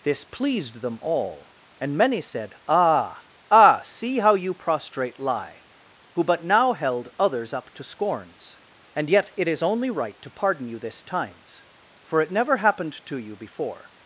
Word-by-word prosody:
This 145 -1 +1
pleased 200 - -4
them 120 -3 -5
all, - - -4 0.3
and 140 +2 -4
many 235 - +3
said: 105 -2 -6
"Ah, 180 - +3 0.2
ah, - - +10
see 245 +3 -3
how 215 -2 +6
you 185 -2 -2
prostrate 135 -7 -3
lie, 135 -1 -5 0.5
who 170 - +1
but 170 -1 +1
now 220 +8 +5
held 125 - -3
others 150 - 0
up - - -7
to - - -13
scorns! - - -7 0.4
And 150 +2 -3
yet 205 0 +5
it 185 - 0
is 160 -1 -1
only 225 +9 0
right - - -6
to - - -16
pardon 195 -10 -1
you 115 -1 -10
this 110 0 -5
times; - - -7 0.4
for 160 - 0
it 155 - 0
never 245 +7 +2
happened 200 - +1
to 140 - -6
you 105 -4 -11
before." - - -10
170 Hz, 170 wpm, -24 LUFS, 135-210 Hz, 0.5 s, ah